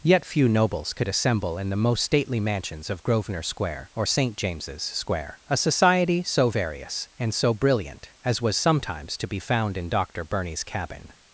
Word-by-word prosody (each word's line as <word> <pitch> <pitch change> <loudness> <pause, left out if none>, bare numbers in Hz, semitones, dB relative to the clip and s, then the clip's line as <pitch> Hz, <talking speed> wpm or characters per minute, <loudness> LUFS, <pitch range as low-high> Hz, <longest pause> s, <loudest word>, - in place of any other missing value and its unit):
Yet 180 +2 +6
few 140 -6 +3
nobles 110 -1 +1
could - - -2
assemble 100 -9 +1
in 95 0 -4
the 100 - -2
most 115 +2 +2
stately 135 -5 +2
mansions 95 -7 -4
of 90 -4 -6
Grosvenor 105 -7 -1
Square - - -4
or - - -1
Saint 125 -6 +2
James's 85 -7 -5
Square - - -4
a - - +2
society 180 -1 +5
so 135 -8 +3
various 105 -9 -3
and 115 -3 -2
so 120 +1 +3
brilliant 110 - 0
as 125 -1 +1
was 110 -4 +2
sometimes 160 -5 +1
to - - -5
be 100 - -5
found 110 -3 -1
in 85 -2 -5
Doctor - - -2
Burney's 90 -5 -4
cabin. - - -8
110 Hz, 180 wpm, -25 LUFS, 95-130 Hz, -, Yet